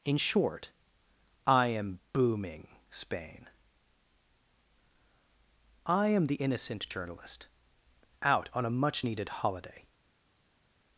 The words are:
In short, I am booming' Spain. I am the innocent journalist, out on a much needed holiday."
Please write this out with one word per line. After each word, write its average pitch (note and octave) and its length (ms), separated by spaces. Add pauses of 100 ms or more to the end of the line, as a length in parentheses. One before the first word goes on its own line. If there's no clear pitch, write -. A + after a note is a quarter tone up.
In C#3+ 140
short, C3+ 540 (720)
I B2+ 220
am G#2 320 (120)
booming' G#2+ 640 (140)
Spain. - 600 (2250)
I G3 220
am G#3 180
the C#3+ 100
innocent C3 560
journalist, - 640 (720)
out C#3 300
on B2 140
a A#2 40
much C3 360
needed G#2+ 240
holiday." - 580 (1120)